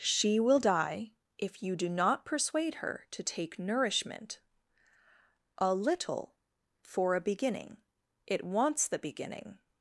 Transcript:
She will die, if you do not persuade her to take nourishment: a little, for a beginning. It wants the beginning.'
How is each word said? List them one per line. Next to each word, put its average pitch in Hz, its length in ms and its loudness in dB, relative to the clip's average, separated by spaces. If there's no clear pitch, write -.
She 214 360 4
will 254 200 6
die, 185 520 2
if - 240 -6
you 185 140 -2
do 175 120 0
not 180 380 2
persuade 311 500 0
her - 360 -6
to - 100 -10
take - 380 -6
nourishment: 214 800 -2
a 190 160 4
little, - 580 -2
for 180 320 2
a 185 40 0
beginning. 208 580 -4
It 196 160 -2
wants 226 440 0
the - 120 -2
beginning.' - 580 -10